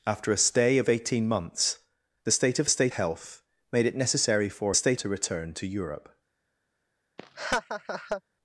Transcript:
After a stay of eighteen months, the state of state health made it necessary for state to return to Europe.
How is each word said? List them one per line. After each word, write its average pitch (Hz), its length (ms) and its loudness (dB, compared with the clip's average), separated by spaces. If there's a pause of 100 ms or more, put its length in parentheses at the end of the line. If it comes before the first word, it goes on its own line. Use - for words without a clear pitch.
After 107 240 -2
a 101 60 2
stay 127 420 4
of 120 100 2
eighteen 117 380 0
months, 95 500 -2 (460)
the 147 80 0
state 127 260 2
of 151 120 2
state - 260 2
health - 520 -4 (280)
made 120 140 2
it 120 100 0
necessary 113 540 0
for 98 260 -2
state 127 260 2
to 104 140 -6
return 85 460 -4
to 98 120 -8
Europe. 92 480 -8 (2250)